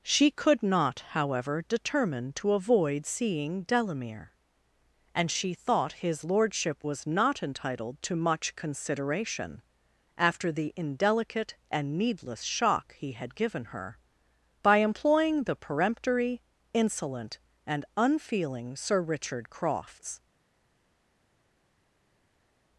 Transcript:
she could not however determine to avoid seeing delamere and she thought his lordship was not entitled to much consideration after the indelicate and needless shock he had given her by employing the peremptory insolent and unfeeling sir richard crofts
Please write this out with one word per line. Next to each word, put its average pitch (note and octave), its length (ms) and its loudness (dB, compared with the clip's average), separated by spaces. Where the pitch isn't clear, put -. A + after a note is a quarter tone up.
she - 280 4
could - 320 4
not F3+ 460 2
however C#3+ 520 0
determine D#3+ 720 -2
to G#3 200 2
avoid F3+ 520 2
seeing F3+ 580 -2
delamere C#3 680 -2
and E3+ 160 0
she F#3 240 -2
thought E3+ 520 0
his E3 180 0
lordship F#3 600 0
was D3 220 -4
not G3+ 380 2
entitled C3 600 -6
to F#3 120 -4
much E3 400 0
consideration C#3+ 1040 -4
after E3+ 360 2
the D3+ 240 -4
indelicate G#3 800 0
and D3 280 -2
needless F#3+ 440 -2
shock - 520 0
he C#3 180 -10
had B2 220 -10
given E3+ 320 -4
her F#2 320 -10
by G#3 160 8
employing D4+ 680 4
the D3+ 120 -2
peremptory A#3+ 840 -2
insolent C3+ 680 -2
and D3 180 -2
unfeeling E3 800 0
sir F#3+ 240 0
richard C#3+ 500 -4
crofts - 680 -4